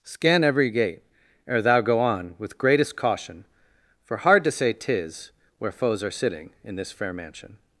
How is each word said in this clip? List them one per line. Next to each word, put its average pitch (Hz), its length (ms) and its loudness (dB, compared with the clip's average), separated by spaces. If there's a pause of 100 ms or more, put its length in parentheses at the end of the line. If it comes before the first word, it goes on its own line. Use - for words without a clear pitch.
"Scan 165 400 2
every 139 280 2
gate 107 320 -2 (440)
Ere 120 140 0
thou 120 200 6
go 113 180 2
on, 95 400 -2
With 104 180 -12
greatest 143 380 2
caution; 95 500 -6 (580)
For 117 140 -8
hard 185 280 6
to 151 60 2
say 123 220 0
'tis 92 560 -6 (300)
Where 107 120 -6
foes 110 320 -2
are 101 80 -4
sitting 85 520 -6
In 101 120 -12
this 92 160 -8
fair 95 220 -8
mansion." 90 440 -14 (220)